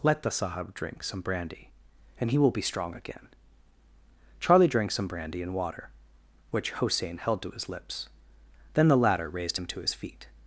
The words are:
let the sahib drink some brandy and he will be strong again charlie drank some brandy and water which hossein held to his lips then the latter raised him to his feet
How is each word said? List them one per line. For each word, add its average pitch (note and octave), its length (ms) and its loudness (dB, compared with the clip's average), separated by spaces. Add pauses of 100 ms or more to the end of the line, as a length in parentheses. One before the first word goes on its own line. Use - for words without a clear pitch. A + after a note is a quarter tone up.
let D3+ 200 2
the G#2+ 80 0
sahib F2 420 -6
drink - 300 -8
some - 180 -6
brandy F2 480 -6 (500)
and A#2 120 0
he C#3 60 2
will C#3 140 6
be G#2+ 100 -4
strong E2+ 340 -6
again - 340 -14 (1080)
charlie F3+ 280 8
drank A2 240 2
some G2 160 -4
brandy F2 340 -6
and F2+ 120 -6
water F2+ 380 -6 (580)
which - 220 -4
hossein F2 480 -2
held A2 240 -2
to F2+ 80 -8
his - 180 -10
lips - 400 -10 (640)
then D#3 140 6
the C#3+ 100 8
latter F#2+ 320 4
raised F2 280 -6
him F#2 120 -4
to - 140 -8
his - 140 -4
feet - 340 -12 (180)